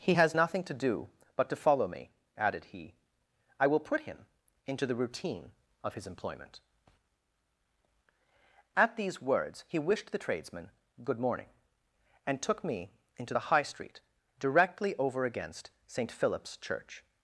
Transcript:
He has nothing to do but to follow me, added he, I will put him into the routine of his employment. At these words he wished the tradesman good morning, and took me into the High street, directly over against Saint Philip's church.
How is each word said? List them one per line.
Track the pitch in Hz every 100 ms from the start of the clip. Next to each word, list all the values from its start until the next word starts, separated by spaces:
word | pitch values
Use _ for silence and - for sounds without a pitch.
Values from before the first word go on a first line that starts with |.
He | -
has | 175 160
nothing | 160 165 190
to | 185
do | 131 135 92 - _ _
but | - 127
to |
follow | 139 156 139 98
me, | 78 60 _ _ -
added | 104 90
he, | - 95 82 _ _ _ _ _ _ _
I |
will | 143 151
put | 151 294
him | - 80 - _ _ _ -
into | 135
the | 127
routine | 120 123 - 175 98 67 _ _ _
of | 107
his | 110
employment. | 95 87 95 65 67 - _ _ _ _ _ _ _ _ _ _ _ _ _ _ _ _ _ _ _ _ _
At | - 226
these | 233 190 -
words | 127 110 76 - -
he | 165
wished | 147 208 -
the | -
tradesman | - 90 - 87 82 _ _ -
good | 120 117
morning, | 127 110 - _ _ _ _ _ _ _ -
and | 135
took | - 214
me | 175 104 87 _ _ -
into | 120
the | 120 -
High | 151
street, | 139 - - - _ _ _ _
directly | 135 147 185 - 202 170
over | 135 127
against | 127 120 80 - - _ _
Saint | - 113
Philip's | - 127 87 - -
church. | - - - - _ _